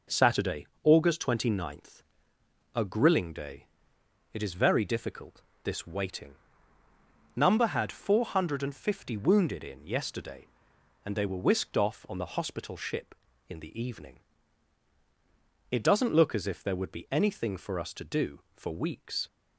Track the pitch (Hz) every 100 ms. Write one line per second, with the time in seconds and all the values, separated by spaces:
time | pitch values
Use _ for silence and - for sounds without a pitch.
0 | _ - 123 - 95 76 - _ 151 160
1 | 170 160 - 117 123 98 80 76 - -
2 | _ _ _ _ _ _ _ 117 104 107
3 | 151 147 85 78 71 69 - _ _ _
4 | _ _ _ - 101 87 131 160 98 113
5 | - - 73 - _ _ - 90 - 82
6 | 98 - 71 69 _ _ _ _ _ _
7 | _ _ _ - 151 214 226 135 107 -
8 | - 214 240 196 175 139 139 - - -
9 | - 110 113 208 165 85 73 67 76 123
10 | - 90 73 67 - _ _ _ _ _
11 | 104 101 101 92 101 226 - 113 104 -
12 | - 92 90 - 160 - - 90 - -
13 | - - _ _ _ 82 80 101 123 110
14 | 71 67 _ _ _ _ _ _ _ _
15 | _ _ _ _ _ _ _ 123 127 208
16 | 240 156 160 107 95 90 - 92 95 85
17 | - 143 208 - 113 92 - 92 85 -
18 | 78 151 95 71 _ _ 85 85 156 -
19 | - - - _ _